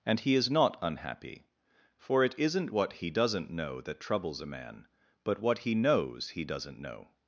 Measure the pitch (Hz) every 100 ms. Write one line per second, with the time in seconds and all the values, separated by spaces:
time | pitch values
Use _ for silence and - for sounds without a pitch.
0 | - 110 139 131 123 151 135 - 85 78
1 | 76 58 - - _ _ _ _ _ _
2 | - 131 127 - 156 180 170 104 95 -
3 | 85 80 117 104 - 82 76 65 69 76
4 | - 104 87 73 76 67 60 55 - _
5 | _ _ - 101 113 117 120 113 131 127
6 | 67 60 - 87 73 71 71 64 69 53
7 | 50 _